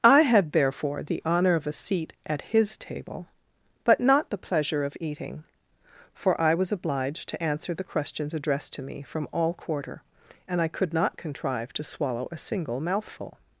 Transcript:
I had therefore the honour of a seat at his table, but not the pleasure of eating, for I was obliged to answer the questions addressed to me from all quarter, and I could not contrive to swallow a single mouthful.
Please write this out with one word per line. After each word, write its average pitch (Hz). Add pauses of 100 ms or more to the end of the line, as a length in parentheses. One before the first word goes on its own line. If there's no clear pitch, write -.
I 269
had 214
therefore 143
the 151
honour 175
of 160
a 147
seat - (100)
at 147
his 220
table, - (540)
but -
not 269
the 208
pleasure 151
of 143
eating, 147 (720)
for -
I 160
was 180
obliged 143
to -
answer 156
the 185
questions 151
addressed 143
to -
me 135
from 151
all 165
quarter, 143 (460)
and 180
I 165
could 160
not 165
contrive 131
to -
swallow 127
a 165
single 151
mouthful. - (180)